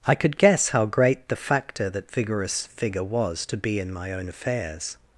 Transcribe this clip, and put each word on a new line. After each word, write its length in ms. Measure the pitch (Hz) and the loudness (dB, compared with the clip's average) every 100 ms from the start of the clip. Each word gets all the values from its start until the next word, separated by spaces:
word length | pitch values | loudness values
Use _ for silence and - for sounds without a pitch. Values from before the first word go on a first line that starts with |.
| - | 2
I 80 | |
could 220 | 139 160 147 | 2 2 6
guess 320 | 202 180 - | 6 6 2
how 160 | 127 | 2
great 420 | 110 117 127 131 - | 2 4 4 4 -4
the 80 | |
factor 540 | 113 - 143 - - 98 | -6 0 0 0 -6 -4
that 200 | 98 - | -4 -4
vigorous 580 | - 110 107 95 - - | -4 -2 -2 -2 -4 -8
figure 300 | - 117 92 | -6 -4 -2
was 420 | 95 117 101 82 | -2 0 -2 -4
to 120 | - 107 | -6 -4
be 220 | 107 104 | -2 -2
in 120 | 92 | -4
my 220 | 92 92 | -6 -6
own 160 | 92 92 | -6 -6
affairs. 680 | - 131 123 82 78 - - _ | -6 -4 -4 -4 -8 -10 -12 _